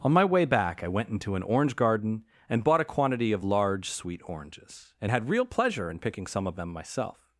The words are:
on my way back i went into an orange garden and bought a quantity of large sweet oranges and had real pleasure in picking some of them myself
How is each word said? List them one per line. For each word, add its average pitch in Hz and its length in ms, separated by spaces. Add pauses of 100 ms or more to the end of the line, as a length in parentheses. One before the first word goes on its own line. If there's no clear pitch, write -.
on 135 80
my 180 140
way 180 200
back 104 380
i 85 40
went 101 220
into 98 260
an 92 80
orange 123 320
garden 110 500 (240)
and 113 140
bought 156 180
a 151 40
quantity 123 460
of 98 140
large 98 460
sweet 87 340
oranges - 800
and 104 100
had 117 220
real 240 160
pleasure 202 440
in 82 100
picking 104 280
some 98 180
of 92 120
them 85 100
myself 87 720